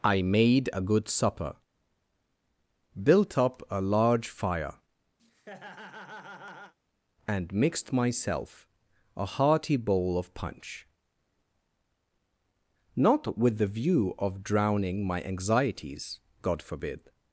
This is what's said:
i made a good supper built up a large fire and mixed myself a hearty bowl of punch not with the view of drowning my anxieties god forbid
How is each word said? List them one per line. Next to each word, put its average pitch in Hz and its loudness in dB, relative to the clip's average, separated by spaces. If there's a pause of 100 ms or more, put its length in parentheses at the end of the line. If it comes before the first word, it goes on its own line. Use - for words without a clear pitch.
i 98 4
made 117 4
a 98 -2
good 107 2
supper - -2 (1500)
built 170 6
up 127 2
a 98 -2
large 113 2
fire 85 -4 (2500)
and 92 -4
mixed 123 -2
myself 120 -4 (480)
a 98 -6
hearty 151 0
bowl 92 0
of - -6
punch - -10 (2000)
not 208 2
with 113 2
the 107 2
view 113 0
of 98 -4
drowning 104 0
my 90 -2
anxieties 95 -2 (240)
god 85 -2
forbid 73 -10 (220)